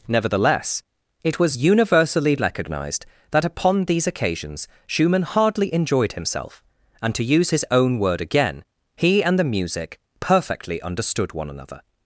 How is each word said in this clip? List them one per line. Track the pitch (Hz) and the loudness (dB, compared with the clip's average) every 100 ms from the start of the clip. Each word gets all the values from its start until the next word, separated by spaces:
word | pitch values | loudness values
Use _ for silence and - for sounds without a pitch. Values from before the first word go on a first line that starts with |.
| - | 0
Nevertheless, | 117 104 95 120 - - - _ _ _ _ | 0 2 2 2 2 -2 -10 _ _ _ _
it | 160 151 | -4 0
was | 170 127 | -2 2
universally | 151 214 220 165 160 165 147 | 2 4 4 2 2 0 0
recognized | 139 98 - 76 73 71 - - _ _ | 0 0 -4 -6 -6 -6 -8 -10 _ _
that | 151 | 0
upon | 165 - 185 196 | 0 0 2 2
these | 180 170 180 | 0 0 -2
occasions | - 98 82 76 76 - _ - | -2 -4 -4 -8 -12 -14 _ -8
Schumann | - 165 185 | 0 2 2
hardly | 175 214 220 208 202 | 0 2 2 0 -2
enjoyed | 170 160 135 110 | 0 0 2 0
himself, | - 82 - - - _ _ _ _ | -4 -6 -6 -8 -16 _ _ _ _
and | 113 | -6
to | 113 | -4
use | 117 156 175 | 0 2 2
his | 156 - | -2 2
own | 127 127 120 | 2 2 2
word | 98 85 | 0 0
again, | 85 143 113 69 - _ _ | 0 0 0 -4 -18 _ _
he | - 170 202 | -2 2 2
and | 175 185 | 2 2
the | |
music | 156 104 87 85 80 - _ _ | 2 0 -2 -6 -8 -14 _ _
"perfectly | - 185 - - - 85 | 2 2 2 -8 -6 -6
understood | 87 90 - - 92 | -4 -4 -4 -2 -2
one | 80 76 | -4 -8
another." | 69 65 67 _ _ | -10 -14 -18 _ _